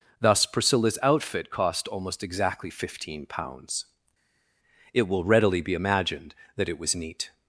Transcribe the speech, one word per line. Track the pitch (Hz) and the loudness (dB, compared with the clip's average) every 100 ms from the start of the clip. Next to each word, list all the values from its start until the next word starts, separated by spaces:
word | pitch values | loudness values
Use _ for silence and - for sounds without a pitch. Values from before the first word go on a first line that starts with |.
| _ _ | _ _
Thus | 110 101 | 4 4
Priscilla's | - - - 131 110 - | 2 0 2 2 2 2
outfit | 135 151 - 87 - | 2 2 0 -8 -6
cost | - 92 82 - | -2 -2 -2 -6
almost | 101 92 - | -6 -6 -8
exactly | 92 90 95 - 90 | -8 -2 -2 -2 -12
fifteen | - 85 - - 76 69 | -8 -10 -8 -10 -10 -8
pounds. | - 69 65 - - - _ _ _ _ _ _ _ _ _ _ | -8 -8 -12 -8 -8 -10 _ _ _ _ _ _ _ _ _ _
It | - 98 | 0 2
will | 95 | 0
readily | 85 110 107 90 | 6 6 6 2
be | 85 | 0
imagined | 87 98 98 90 76 80 - - | -2 2 2 2 -6 -14 -20 -16
that | - 92 | -6 -4
it | 80 | -4
was | 82 | -4
neat. | 90 80 - - _ | -4 -6 -10 -14 _